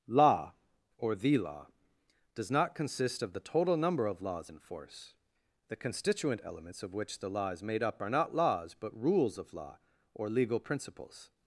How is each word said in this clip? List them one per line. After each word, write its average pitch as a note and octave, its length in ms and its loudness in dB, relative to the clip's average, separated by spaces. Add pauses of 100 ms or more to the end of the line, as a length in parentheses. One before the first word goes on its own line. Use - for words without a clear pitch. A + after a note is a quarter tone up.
Law A2+ 460 6 (440)
or A2+ 180 0
the B2+ 220 4
law D2 300 -4 (680)
does A2 160 -6
not D3+ 260 2
consist C3 460 -2
of G2 120 -6
the F#2+ 60 -6
total F3 380 2
number D#3 300 0
of F#2 140 -4
laws F2+ 280 -6
in D#2+ 120 -16
force. - 580 -16 (540)
The A#2 60 -6
constituent C#3+ 680 -2
elements E2+ 400 -10
of F#2 100 -8
which G#2 260 -6
the G2 100 -6
law G2 200 -2
is F2+ 140 -8
made A2 180 -2
up A2 200 -2
are G2+ 80 -4
not D3 240 0
laws A2 420 0
but G#2+ 200 -10
rules B2+ 420 2
of F2 160 -12
law D2+ 260 -12 (340)
or G#2+ 160 -4
legal A#2 300 2
principles. - 720 -10 (140)